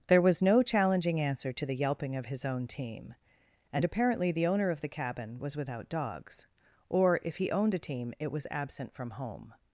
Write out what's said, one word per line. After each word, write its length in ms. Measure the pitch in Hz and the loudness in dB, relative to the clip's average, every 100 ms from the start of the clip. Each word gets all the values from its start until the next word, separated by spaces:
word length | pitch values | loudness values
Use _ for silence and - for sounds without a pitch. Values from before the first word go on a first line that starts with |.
| - | 6
There 140 | 180 | 6
was 200 | 180 170 | 8 6
no 220 | 190 226 | 6 6
challenging 560 | 247 214 190 185 170 165 | 6 2 4 2 2 0
answer 340 | 143 135 135 | 0 0 -4
to 120 | 123 | -4
the 100 | 135 | -4
yelping 400 | 131 139 143 139 | 0 0 0 -4
of 100 | 135 | -4
his 180 | 117 131 | -6 -4
own 220 | 139 127 | -4 -4
team, 480 | 123 - 120 110 120 - _ _ _ _ _ | -4 -4 -6 -10 -14 -18 _ _ _ _ _
and 140 | 151 | 0
apparently 460 | 165 208 247 226 180 | 0 2 0 2 0
the 160 | 165 170 | 2 2
owner 220 | 202 190 | 2 0
of 120 | 147 | -2
the 80 | 147 | -4
cabin 500 | - 127 123 110 123 | -4 -6 -6 -8 -6
was 200 | 143 147 | -6 -4
without 320 | 139 117 - | -4 -8 -4
dogs, 580 | 165 127 78 - - - _ _ _ _ | -4 -4 -6 -12 -16 -18 _ _ _ _
or 320 | 180 185 175 | 4 4 4
if 140 | - - | 0 -2
he 140 | 190 | 0
owned 220 | 190 214 | 2 2
a 60 | 185 | 0
team 340 | - 127 120 - | -4 -4 -6 -4
it 140 | 151 | -4
was 160 | 147 - | -4 -4
absent 440 | 147 143 - 127 | -6 -6 -6 -8
from 180 | - 120 | -8 -10
home. 420 | 110 127 71 110 - _ | -6 -8 -8 -14 -20 _